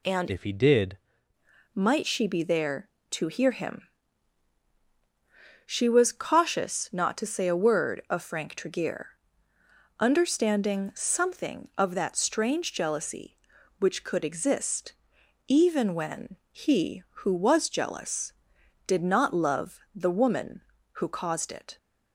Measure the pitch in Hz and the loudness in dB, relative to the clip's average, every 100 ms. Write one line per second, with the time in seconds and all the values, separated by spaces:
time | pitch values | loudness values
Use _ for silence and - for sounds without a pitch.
0 | - 185 180 92 101 101 139 127 95 92 | 0 -2 -2 -4 -6 2 6 6 2 -6
1 | _ _ _ _ _ _ _ 202 196 302 | _ _ _ _ _ _ _ 0 2 2
2 | - - 208 175 165 165 151 139 - _ | 0 -2 -2 -2 0 0 0 -6 -10 _
3 | _ - 165 - 262 - 180 - _ _ | _ -6 -4 0 0 0 -10 -10 _ _
4 | _ _ _ _ _ _ _ _ _ _ | _ _ _ _ _ _ _ _ _ _
5 | _ _ _ _ - - - - 240 240 | _ _ _ _ -20 -20 -8 0 6 6
6 | 240 - - 320 339 - - - - 180 | 6 0 4 4 4 -2 -4 -6 -6 -2
7 | 170 - 214 - 180 175 220 202 139 101 | -2 -2 -6 -2 0 4 4 4 0 -4
8 | _ 175 - 165 147 - 160 170 156 - | _ -6 -4 -8 -8 -12 -8 -4 -4 -4
9 | - _ _ _ _ _ _ _ _ - | -12 _ _ _ _ _ _ _ _ 0
10 | 226 294 349 - 220 208 202 196 196 - | 4 4 2 2 0 2 0 -2 -6 -6
11 | - - 370 359 - - - - 190 180 | -4 0 -2 -4 -10 -10 -10 0 0 0
12 | 160 - - - 220 311 339 - 160 151 | -2 -2 -2 0 0 -2 -4 -4 -2 -2
13 | - - - _ _ - _ _ 190 - | -6 -10 -16 _ _ -20 _ _ 0 0
14 | - 185 156 165 185 - - - - _ | -4 -4 -4 -2 0 0 -2 -6 -8 _
15 | _ _ _ _ _ 277 359 311 214 165 | _ _ _ _ _ 6 6 4 0 -2
16 | 156 - - 190 _ - - 240 160 190 | -4 -8 -12 -16 _ -6 2 2 2 -6
17 | _ - 202 180 202 320 - - 131 - | _ -6 -2 2 4 4 2 -2 -4 -6
18 | - - - _ _ _ _ _ - 185 | -8 -8 -8 _ _ _ _ _ -2 0
19 | 180 202 277 175 156 135 160 - _ 202 | 2 2 2 0 0 -2 -6 -16 _ -2
20 | 180 180 254 170 - - _ _ _ - | -2 2 2 0 -4 -14 _ _ _ -6
21 | 170 - 175 165 - - - - _ _ | -6 -4 -4 -4 -6 -10 -16 -20 _ _
22 | _ | _